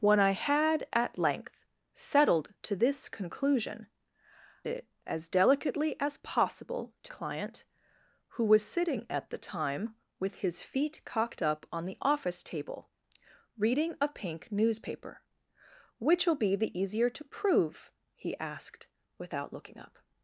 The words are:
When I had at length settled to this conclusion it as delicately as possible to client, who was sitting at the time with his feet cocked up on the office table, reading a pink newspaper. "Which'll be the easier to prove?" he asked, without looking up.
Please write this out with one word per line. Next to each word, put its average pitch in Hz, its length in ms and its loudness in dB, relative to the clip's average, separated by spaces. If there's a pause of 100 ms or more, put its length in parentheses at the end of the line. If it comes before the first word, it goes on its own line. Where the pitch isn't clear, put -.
When 208 180 6
I 196 120 6
had 302 600 2
at - 280 -2
length - 440 -2 (300)
settled 226 680 2
to - 120 -4
this 240 320 0
conclusion - 800 -2 (800)
it - 200 -4 (180)
as 165 240 -6
delicately 277 720 2
as - 180 -2
possible - 880 -2
to - 100 -14
client, 170 580 -6 (720)
who 233 80 2
was 214 180 8
sitting 339 460 0
at 143 220 -4
the - 80 -6
time 160 560 -4 (240)
with 196 240 -4
his 175 180 0
feet 294 440 -4
cocked - 360 -4
up 156 320 0
on 165 140 -4
the 190 160 -8
office 285 400 0
table, - 480 -8 (680)
reading 254 460 0
a 294 60 2
pink 170 420 -8
newspaper. 214 720 -2 (760)
"Which'll 330 380 4
be 202 200 2
the 190 240 -2
easier 208 300 0
to - 160 -8
prove?" - 680 0 (240)
he - 220 -6
asked, - 500 -10 (300)
without 160 360 -6
looking - 260 -14
up. - 180 -18 (260)